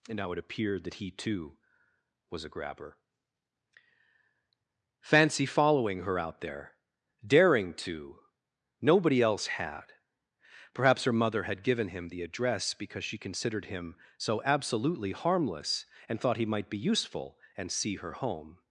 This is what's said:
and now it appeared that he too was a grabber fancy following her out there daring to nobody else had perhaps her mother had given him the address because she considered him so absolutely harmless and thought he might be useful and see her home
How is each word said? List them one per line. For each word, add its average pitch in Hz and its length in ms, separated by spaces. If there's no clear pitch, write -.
and 110 100
now 95 140
it 87 80
appeared 101 440
that 87 120
he 95 160
too 87 460
was 82 160
a 76 40
grabber 73 480
fancy 151 440
following 131 580
her 92 160
out 82 220
there 73 360
daring 131 480
to 76 460
nobody 147 420
else 110 260
had 76 460
perhaps 127 300
her 123 100
mother 113 300
had 95 200
given 117 260
him 87 200
the 87 120
address 101 520
because 101 300
she - 140
considered 104 480
him 87 300
so 110 260
absolutely 135 680
harmless 123 760
and 113 120
thought 117 180
he 113 80
might 104 240
be 110 80
useful 101 600
and 90 140
see 104 240
her 82 180
home 82 460